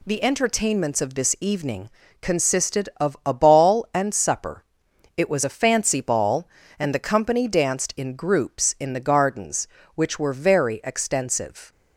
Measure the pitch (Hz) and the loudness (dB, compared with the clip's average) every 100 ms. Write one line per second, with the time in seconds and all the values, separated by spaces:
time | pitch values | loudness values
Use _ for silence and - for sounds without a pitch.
0 | 190 208 240 269 247 - 220 208 156 139 | -4 -2 0 0 -2 0 0 0 -2 -2
1 | 135 135 131 - 196 202 147 101 104 _ | -4 -2 -4 -2 -4 -4 -4 -8 -12 _
2 | _ _ - 175 - 180 - 208 196 _ | _ _ -4 -2 0 0 0 -4 -6 _
3 | 147 139 143 127 156 156 175 226 - 180 | -4 -2 -6 4 8 8 8 4 -2 -4
4 | 202 - - 135 82 76 _ _ _ _ | -2 -2 -2 -2 -6 -12 _ _ _ _
5 | _ - 170 143 131 - 226 226 - 139 | _ -4 -2 -2 -4 0 2 2 0 -2
6 | 123 113 104 135 175 - - - 147 139 | 0 2 2 0 -4 -20 -20 -6 -4 -4
7 | - 214 220 240 247 190 135 131 - - | 0 0 0 -2 2 2 2 -2 -8 -8
8 | 131 131 170 185 113 - - - 135 127 | -10 -8 0 0 0 -4 -4 -4 -6 -4
9 | 135 143 139 113 - - - - _ - | 2 2 2 -2 -8 -8 -10 -16 _ -4
10 | 160 - 147 131 170 190 127 110 131 - | -4 -2 -4 0 2 4 2 -4 -8 -8
11 | - 139 127 - 104 - - _ _ | -4 -4 -2 -6 -6 -14 -20 _ _